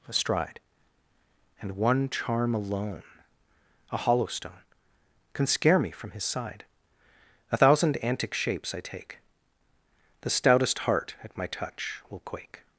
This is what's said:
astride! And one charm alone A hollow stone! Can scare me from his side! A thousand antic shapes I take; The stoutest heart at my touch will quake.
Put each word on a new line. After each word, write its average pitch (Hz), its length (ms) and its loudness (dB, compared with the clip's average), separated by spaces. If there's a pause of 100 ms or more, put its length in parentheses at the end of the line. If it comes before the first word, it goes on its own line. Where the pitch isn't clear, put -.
astride! - 520 -2 (1000)
And 98 160 -6
one 127 320 2
charm 120 460 0
alone 101 480 -2 (880)
A 117 60 -4
hollow 120 280 4
stone! - 380 -10 (720)
Can 139 140 0
scare 170 320 4
me 123 120 0
from - 200 -12
his 104 140 -10
side! 110 380 -6 (880)
A 113 60 0
thousand 143 460 6
antic 120 360 -2
shapes - 400 -4
I 90 80 -6
take; - 380 -14 (1040)
The - 80 -4
stoutest 127 500 4
heart - 440 0
at - 140 -14
my 90 100 -4
touch - 600 -8
will 98 100 -12
quake. - 440 -12 (160)